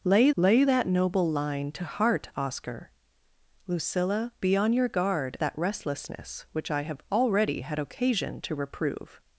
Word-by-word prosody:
Lay 210 Hz, +9 st, +6 dB
lay 215 Hz, +10 st, +6 dB
that 255 Hz, -6 st, +3 dB
noble 185 Hz, -1 st, +2 dB
line 145 Hz, -1 st, -2 dB
to 175 Hz, -, -7 dB
heart, 220 Hz, +7 st, 0 dB
Oscar! 135 Hz, -2 st, -5 dB, 0.8 s
Lucilla, 180 Hz, +6 st, -1 dB
be 190 Hz, +1 st, +3 dB
on 215 Hz, +4 st, +3 dB
your 250 Hz, 0 st, +3 dB
guard 180 Hz, -, -1 dB
that 150 Hz, -2 st, -2 dB
restlessness 155 Hz, -5 st, -5 dB
which 155 Hz, 0 st, -5 dB
I 145 Hz, -1 st, 0 dB
have 150 Hz, -2 st, -7 dB
already 215 Hz, -, +2 dB
had 150 Hz, +3 st, -5 dB
occasion 245 Hz, -, -1 dB
to 155 Hz, -, -4 dB
reprove. 140 Hz, -1 st, -5 dB
180 Hz, 145 wpm, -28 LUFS, 150-215 Hz, 0.8 s, Lay